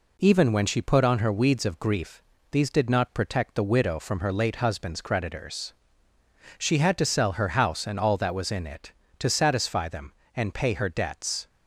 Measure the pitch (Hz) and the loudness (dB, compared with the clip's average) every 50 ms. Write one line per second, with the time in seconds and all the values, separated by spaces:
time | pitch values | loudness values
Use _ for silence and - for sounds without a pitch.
0 | _ _ _ _ 180 196 202 185 160 120 104 104 101 - - 160 - - - 135 | _ _ _ _ 6 6 6 6 6 4 4 2 2 2 0 -4 0 4 4 4
1 | 127 123 123 107 113 113 101 98 123 139 135 110 - 104 82 _ - 110 104 92 | 4 4 2 2 0 0 2 2 2 2 2 2 -2 -6 -4 _ -2 -2 0 -2
2 | 78 - - - _ _ _ _ _ _ - 143 147 135 - 156 131 117 123 123 | -4 -8 -12 -20 _ _ _ _ _ _ 0 0 0 2 2 0 2 2 2 0
3 | 127 _ _ - 110 - - 131 113 _ _ - 104 98 113 127 123 92 80 78 | 0 _ _ -4 -4 0 0 -2 -2 _ _ -4 0 2 2 2 2 0 -2 -4
4 | - - 104 90 90 101 95 101 113 113 107 - 127 117 101 - - 90 82 - | -4 -4 -4 -2 -2 -2 0 0 -2 -2 -2 0 -2 -2 -2 -2 -8 -8 -8 -10
5 | - - 107 95 85 82 - 78 - 71 - - - - _ _ _ _ _ _ | -4 -2 -2 -2 -2 -4 -10 -10 -12 -12 -12 -10 -12 -12 _ _ _ _ _ _
6 | _ _ _ _ _ _ _ _ - - - _ - - 175 143 156 185 190 - | _ _ _ _ _ _ _ _ -20 -20 -12 _ -2 0 2 4 4 2 2 2
7 | 156 - - - 120 101 92 - 107 90 - 131 123 87 78 - - 104 104 95 | 0 0 2 0 0 0 0 -2 -2 -2 2 0 0 0 0 -6 -8 -6 -4 0
8 | 104 107 104 92 104 90 85 95 92 - 107 95 85 78 73 - - - _ _ | 2 2 2 2 0 -4 -4 -4 -4 -4 -6 -6 -6 -8 -12 -14 -16 -20 _ _
9 | _ _ _ _ - 127 - - 156 151 139 117 - - - 101 82 82 - 78 | _ _ _ _ -2 -2 0 2 2 2 2 0 -4 -2 -2 -4 -4 -4 -8 -12
10 | 69 69 _ _ _ _ _ 127 117 98 - - 143 127 101 - 104 92 80 - | -14 -16 _ _ _ _ _ -4 -4 -4 -2 -2 -2 -2 0 0 -4 -4 -2 -4
11 | 95 76 - _ - - - - - _ _ _ _ | -4 -4 -6 _ -8 -6 -6 -6 -8 _ _ _ _